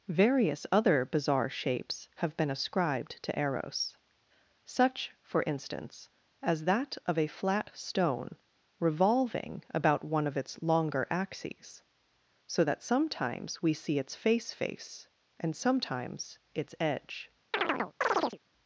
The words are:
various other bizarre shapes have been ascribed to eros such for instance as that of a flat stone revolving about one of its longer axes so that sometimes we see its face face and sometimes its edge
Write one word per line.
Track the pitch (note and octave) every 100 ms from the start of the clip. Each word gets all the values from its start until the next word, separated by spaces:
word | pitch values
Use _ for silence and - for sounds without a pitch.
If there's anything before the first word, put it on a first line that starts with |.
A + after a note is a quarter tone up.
| -
various | D#3+ G#3+ C4+ F#3 C#3+ -
other | G3 A3+ C#3+
bizarre | C3 D#3 C#3+ C#3 B2+
shapes | - C#3 B2+ - - - -
have | D#3+
been | D3+ D3+
ascribed | C3+ - G3 E3+ C3 - -
to | - -
eros | C#3+ C3+ - - - - _ _ _ _ _ _
such | - - B3+ - - -
for | _ E3 -
instance | C#3+ - - - - - _ _ _
as | B3+ D#3+
that | D#3+ G#3+ C#4 - -
of | D#3+
a | D#3
flat | - F#3+ G3+ -
stone | - - - E3+ B2+ - - _ _ _ _
revolving | E3 D#3 F#3+ B3 B3 - - - -
about | D#3+ D#3 D3
one | D3+ D#3 D3
of | C#3+
its | - -
longer | D#3+ E3 D#3 C#3 -
axes | F3 F#3+ - - - - - _ _ _ _ _ _ -
so | -
that | D3+ -
sometimes | - B3+ D#4 - B2+ - - -
we | E3
see | D3+ - C#3+
its | C3+ -
face | A3+ A#3 -
face | - - - - - - _ _ _
and | E3
sometimes | D#3+ B3 C4 - B2 A#2+ - - - _
its | D#3+ C#3+ -
edge | D#3+ C3+ - - - _ _ - E4+ - - _ A#4 F#4+ D4 G3+ _ _